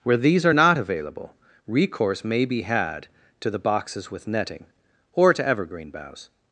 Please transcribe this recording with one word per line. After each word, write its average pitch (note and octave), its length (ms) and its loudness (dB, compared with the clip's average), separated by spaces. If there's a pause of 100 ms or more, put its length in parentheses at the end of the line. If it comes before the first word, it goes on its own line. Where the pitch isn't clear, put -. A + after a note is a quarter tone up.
Where B2 140 4
these D#3 280 2
are E3 80 4
not D#3 280 4
available, F2 560 -6 (320)
recourse G#2+ 580 0
may A#2 220 0
be B2 160 -4
had F#2 460 -4 (320)
to A2+ 100 -4
the G2 100 -6
boxes G#2 520 -4
with F#2+ 160 -12
netting, G#2+ 380 -4 (480)
or F3+ 200 6
to C3 120 -2
evergreen F2 440 -4
boughs. C#2+ 400 -16 (220)